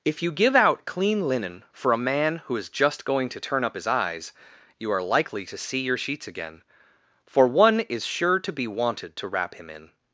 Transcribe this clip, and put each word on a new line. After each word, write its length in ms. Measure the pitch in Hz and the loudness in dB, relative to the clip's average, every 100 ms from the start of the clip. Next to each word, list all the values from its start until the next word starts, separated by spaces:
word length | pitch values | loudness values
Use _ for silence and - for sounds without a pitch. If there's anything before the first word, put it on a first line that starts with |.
If 200 | 156 151 | -2 -2
you 80 | 170 | -4
give 240 | 151 233 | 2 4
out 300 | 262 196 139 | 6 4 2
clean 420 | - 180 196 214 160 | -6 -2 0 0 0
linen 360 | 127 95 87 _ | 0 -2 -10 _
for 180 | - 131 | -2 0
a 60 | 117 | 2
man 400 | 123 143 156 165 - | 2 0 0 -2 -4
who 100 | 117 | -6
is 140 | 95 | -4
just 340 | - 143 - | 0 0 0
going 240 | - 135 127 | -2 -2 -2
to 100 | 110 | -8
turn 260 | - 135 120 | -4 -2 -2
up 80 | |
his 120 | 95 107 | -4 -2
eyes, 460 | 123 92 82 - _ - - _ _ | 0 -2 -6 -12 _ -20 -20 _ _
you 120 | 110 | -2
are 100 | 95 | -2
likely 440 | 90 127 160 107 92 | 2 2 2 -8 -8
to 100 | 98 | -10
see 240 | - 131 | -6 -4
your 160 | 131 127 | -2 -2
sheets 280 | - 143 - | -4 -8 -8
again, 360 | 85 82 80 _ _ _ _ _ _ _ | -10 -10 -12 _ _ _ _ _ _ _
for 200 | 139 127 | 4 6
one 360 | 139 220 220 | 8 6 6
is 240 | 214 120 - | -2 -6 -6
sure 340 | - 175 185 | -2 0 0
to 120 | 185 | -2
be 140 | 139 117 | -6 -6
wanted 520 | 104 120 110 85 - | -2 -2 -2 -10 -10
to 100 | 98 | -4
wrap 280 | 95 87 - | -2 -4 -8
him 140 | 82 | -16
in. 200 | 78 78 _ _ | -16 -18 _ _